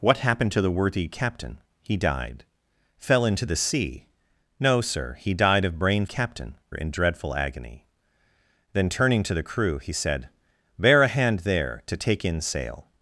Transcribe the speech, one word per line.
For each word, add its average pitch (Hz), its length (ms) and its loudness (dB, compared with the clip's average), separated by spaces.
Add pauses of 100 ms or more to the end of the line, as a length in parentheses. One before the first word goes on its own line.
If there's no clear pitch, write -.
"What 120 160 4
happened 117 360 2
to 104 100 2
the 92 80 2
worthy 92 360 0
captain?" 73 520 -8 (240)
"He 104 120 -2
died." 64 480 -2 (540)
"Fell 127 260 4
into 104 220 2
the 82 100 -2
sea?" 92 520 -4 (520)
"No, 131 220 4
sir, 64 380 -6
he 98 160 -2
died 98 280 4
of 87 140 -2
brain 98 300 2
captain 71 520 -6 (160)
in 80 180 -6
dreadful 82 440 -2
agony." 65 500 -6 (880)
Then 95 160 2
turning 123 360 2
to 92 100 -2
the 80 80 0
crew, 90 340 -2
he 71 160 -8
said, 69 380 -4 (480)
"Bear 139 240 6
a 131 40 4
hand 117 340 0
there, 80 440 -2
to 87 120 -6
take 104 280 -2
in 82 160 -2
sail!" 58 480 -8 (140)